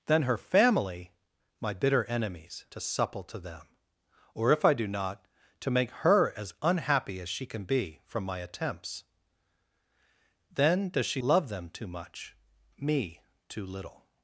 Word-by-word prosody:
Then 155 0 +4
her 125 -3 +1
family, 100 - +3 0.5
my 105 -2 -3
bitter 135 +7 +3
enemies 105 -9 -5
to - - -11
supple - - -1
to - - -11
them, - - -13 0.7
or 115 +2 +2
if 150 0 +5
I - - +9
do 115 -6 -2
not, 100 -1 -5 0.3
to 135 - -3
make 125 -1 +2
her 195 +6 +5
as 100 -5 -8
unhappy 145 - +1
as 90 -1 -8
she 120 +8 -3
can 110 -5 -8
be 95 - -1
from 115 - -5
my 95 -1 -5
attempts 90 +1 -6 1.5
Then 180 +7 +3
does 180 - 0
she 135 - -1
love 145 +2 +4
them 95 -5 -7
too 110 +5 -9
much, 90 -1 -11 0.4
me 140 - -2 0.3
too 105 - -7
little? 95 0 -11
115 Hz, 155 wpm, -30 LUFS, 95-145 Hz, 1.5 s, I